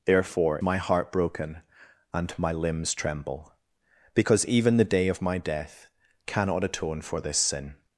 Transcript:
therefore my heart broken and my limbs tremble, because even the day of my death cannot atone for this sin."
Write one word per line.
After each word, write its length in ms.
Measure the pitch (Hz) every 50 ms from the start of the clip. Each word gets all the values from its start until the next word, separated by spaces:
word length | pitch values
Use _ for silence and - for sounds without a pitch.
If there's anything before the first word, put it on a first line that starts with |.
| _
therefore 540 | - 95 92 92 - - 92 85 80 76 78
my 140 | 95 92 92
heart 360 | 92 - - 92 87 - -
broken 460 | - 92 87 82 - - 80 80 80 80 _ _ _ _ - - _ _ _ _
and 200 | - 87 85 87 - -
my 140 | 87 82
limbs 420 | 82 80 82 85 80 80 80 - -
tremble, 580 | - - 78 76 73 71 71 67 71 76 - _ _ _ _ _ _ _ _ _ _ _ _ _
because 320 | 117 107 - 113 101 -
even 300 | - 123 120 117 120 117
the 80 | 117 107
day 240 | - 101 92 92 95
of 140 | 90 -
my 160 | 92 90 90 90
death 500 | 80 80 78 76 80 - - - - _ _ _ _ _ _ _ _
cannot 380 | - - 110 101 98 87 90 98
atone 380 | 92 - - 92 80 80 78
for 180 | - - - 82
this 180 | 78 76 73 -
sin." 360 | - - - 71 71 71 71 _ _ _ _